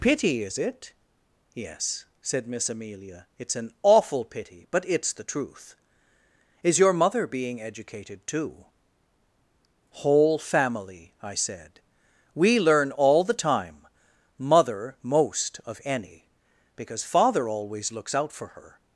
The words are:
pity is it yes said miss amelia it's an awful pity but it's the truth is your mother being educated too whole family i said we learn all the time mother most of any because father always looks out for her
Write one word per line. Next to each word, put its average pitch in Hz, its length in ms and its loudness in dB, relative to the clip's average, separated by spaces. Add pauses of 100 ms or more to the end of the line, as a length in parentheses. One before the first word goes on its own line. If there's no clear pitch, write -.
pity 185 400 2
is 98 160 -8
it - 360 -8 (600)
yes - 520 -10 (180)
said 127 240 -4
miss 120 240 -4
amelia 98 560 -12 (100)
it's - 180 -8
an 113 160 -10 (120)
awful 202 420 4
pity - 460 -16
but 175 180 0
it's 165 240 -2
the 107 100 -14
truth - 520 -10 (880)
is 170 160 2
your 190 120 8
mother 180 360 2
being 123 340 -6
educated 104 640 -14
too 139 400 -6 (1200)
whole 151 500 4
family 101 840 -4
i 101 140 -10
said 87 460 -8 (520)
we 220 260 4
learn 151 320 4
all 143 320 4
the 226 120 -2
time 95 520 -2 (520)
mother 131 640 2
most 131 640 -2
of 113 200 -12
any 98 420 -8 (480)
because 113 280 -10
father 180 440 2
always 107 440 -6
looks 113 240 -8
out 147 160 0
for - 160 -14
her - 340 -20 (140)